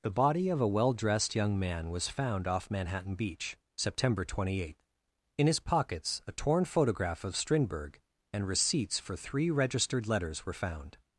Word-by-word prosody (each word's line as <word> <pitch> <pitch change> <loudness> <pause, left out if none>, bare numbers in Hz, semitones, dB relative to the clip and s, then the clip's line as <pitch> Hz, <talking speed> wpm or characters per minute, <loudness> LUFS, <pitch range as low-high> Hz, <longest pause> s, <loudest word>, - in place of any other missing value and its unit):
The 110 -1 -4
body 150 +8 +4
of 175 -5 +1
a 115 - +4
well 110 +6 +4
dressed 110 -2 +1
young 105 -2 +1
man 85 -3 -3
was 90 0 -1
found 115 -9 -2
off 90 +2 -2
Manhattan 95 0 -4
Beach, 100 -4 -4 0.2
September 115 -8 +1
twenty 95 -2 -3
eighth. 90 -5 -5 0.6
In 145 - +5
his 160 0 +5
pockets 140 - -1
a - - -9
torn 165 +6 +2
photograph 105 - +1
of 95 -3 -5
Strindberg 95 - 0 0.3
and 100 -1 -2
receipts 95 -2 +3
for - - -7
three 150 +5 -1
registered 130 -4 +2
letters 85 -9 -1
were - - -7
found. 80 -5 -7
105 Hz, 170 wpm, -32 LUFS, 90-130 Hz, 0.6 s, In